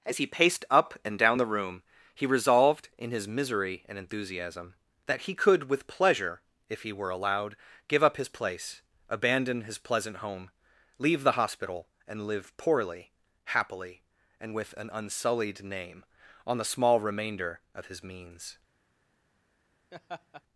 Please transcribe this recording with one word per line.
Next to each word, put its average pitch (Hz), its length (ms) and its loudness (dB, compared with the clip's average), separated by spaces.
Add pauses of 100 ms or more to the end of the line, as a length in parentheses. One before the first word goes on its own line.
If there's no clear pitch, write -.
As 123 120 -2
he 139 100 0
paced - 420 4
up - 360 4
and 104 120 -6
down 113 220 6
the 123 80 2
room 98 380 -4 (320)
he 139 100 -2
resolved 131 720 6
in 117 140 -8
his 104 160 -4
misery 107 600 -2
and 101 100 -10
enthusiasm 90 800 -8 (300)
that 131 160 -2
he 196 120 -6
could 170 360 4
with 135 180 -2
pleasure, 110 540 0 (260)
if - 160 -10
he 107 100 -8
were 98 160 -6
allowed, 101 460 -2 (320)
give 147 160 4
up - 140 4
his 135 100 -4
place, - 540 -6 (260)
abandon 123 540 0
his 104 160 -10
pleasant 110 400 -4
home, 95 340 -10 (460)
leave 143 260 0
the 127 140 6
hospital, 95 500 -2 (200)
and 107 200 -8
live 104 300 -6
poorly, 98 540 0 (340)
happily, 92 560 -4 (380)
and 110 160 -10
with 107 180 -6
an 107 180 -12
unsullied 107 720 -4
name, 92 400 -10 (420)
on 123 120 -2
the 113 80 -2
small 120 340 4
remainder 101 640 -4 (140)
of 92 100 -12
his 92 180 -14
means. 90 540 -16 (2000)